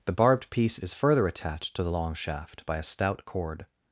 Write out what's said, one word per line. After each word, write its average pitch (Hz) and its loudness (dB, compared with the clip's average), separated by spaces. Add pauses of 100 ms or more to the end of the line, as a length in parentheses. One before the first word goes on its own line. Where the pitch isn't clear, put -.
The - 0
barbed 117 4
piece 117 2
is 90 -4
further 139 4
attached 80 -6
to 95 -2
the 85 0
long 82 -2
shaft 76 -8
by 78 -4
a 78 -6
stout - -2
cord. 80 -6 (260)